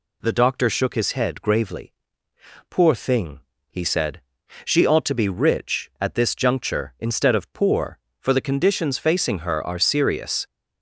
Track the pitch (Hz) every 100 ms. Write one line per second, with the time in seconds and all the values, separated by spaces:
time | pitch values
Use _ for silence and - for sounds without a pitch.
0 | _ _ 113 107 123 - 120 - 127 120
1 | 101 135 104 76 - 107 107 78 - _
2 | _ _ _ _ - - _ - 170 123
3 | - 123 82 67 _ _ _ 92 85 85
4 | 78 73 _ _ _ - - 160 120 156
5 | - 120 101 92 151 90 - - - _
6 | 98 - 120 - 127 131 - 78 65 _
7 | 117 - 135 110 - - 202 98 76 -
8 | _ _ - 131 135 135 180 - 156 131
9 | 160 180 - 92 82 78 - 87 - 147
10 | 131 73 53 - - _ _ _